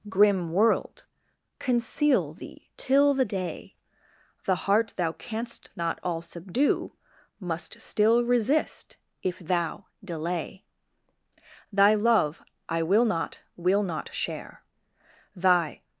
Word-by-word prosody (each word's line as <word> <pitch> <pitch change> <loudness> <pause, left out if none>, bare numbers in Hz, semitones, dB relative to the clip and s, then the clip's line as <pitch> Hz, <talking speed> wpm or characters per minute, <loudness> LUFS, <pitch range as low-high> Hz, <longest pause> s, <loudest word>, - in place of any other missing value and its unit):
Grim 195 -5 +3
world, 210 +6 +1 0.5
conceal 255 +3 +2
thee - - -13
till 280 +2 +4
the 265 -1 +2
day; 190 -5 -5 0.7
The 185 -2 0
heart 215 +2 +3
thou 170 -3 +1
canst 230 +6 -6
not 170 -1 -2
all 170 -2 -3
subdue 185 - -1 0.5
Must 175 +4 -5
still 225 +2 +3
resist, 245 +5 0 0.2
if 185 -1 -2
thou 175 +1 -2 0.2
delay! 175 +1 -4 1.1
Thy 200 +1 +6
love 215 -8 +2 0.3
I 165 0 -1
will 200 +9 +4
not, 165 -7 -2
will 185 +4 +2
not 205 - -4
share; 485 - -5 0.7
Thy 180 -3 +2
200 Hz, 110 wpm, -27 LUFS, 175-230 Hz, 1.1 s, Thy